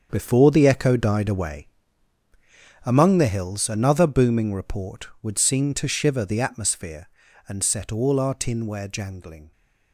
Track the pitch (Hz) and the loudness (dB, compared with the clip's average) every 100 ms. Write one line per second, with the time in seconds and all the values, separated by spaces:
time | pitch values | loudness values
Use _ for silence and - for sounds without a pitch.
0 | _ - - 120 147 151 139 127 131 123 | _ -6 0 6 6 8 6 4 2 2
1 | 113 104 104 95 82 73 - _ _ _ | 2 0 -2 -2 -4 -8 -18 _ _ _
2 | _ _ _ _ _ _ - _ 123 127 | _ _ _ _ _ _ -20 _ 0 4
3 | 180 185 131 98 90 104 - 107 131 151 | 4 4 2 0 -6 -6 -4 0 0 4
4 | 170 131 123 117 107 98 - 104 95 - | 2 4 2 2 -2 -4 -6 -8 -8 -12
5 | - - 110 104 - 135 143 135 143 - | -18 -10 -8 -2 0 0 -2 -2 -4 -2
6 | 151 131 95 110 131 - 101 - 87 78 | -2 -2 -4 -2 -4 -4 -6 -6 -10 -14
7 | - _ _ _ - 98 - 107 92 110 | -18 _ _ _ -12 -6 -4 -4 -6 -4
8 | 135 135 135 127 127 117 110 104 101 - | 0 0 -2 -4 -6 -6 -6 -8 -10 -10
9 | 98 92 80 80 78 _ _ _ _ | -10 -12 -18 -20 -20 _ _ _ _